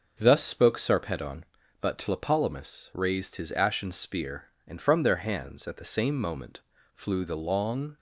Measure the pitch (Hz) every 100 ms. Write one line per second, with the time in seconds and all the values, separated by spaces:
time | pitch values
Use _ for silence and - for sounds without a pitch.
0 | _ _ 110 143 - - 120 - - 95
1 | - 87 73 71 - _ _ _ 98 -
2 | - 95 - 156 117 85 - - - 90
3 | 92 95 92 - 85 - 101 - 98 -
4 | - 92 69 71 - _ - 87 - 165
5 | 131 87 98 104 67 71 - - - -
6 | 123 143 90 76 60 - _ _ _ _
7 | - 95 85 80 80 98 107 127 147 147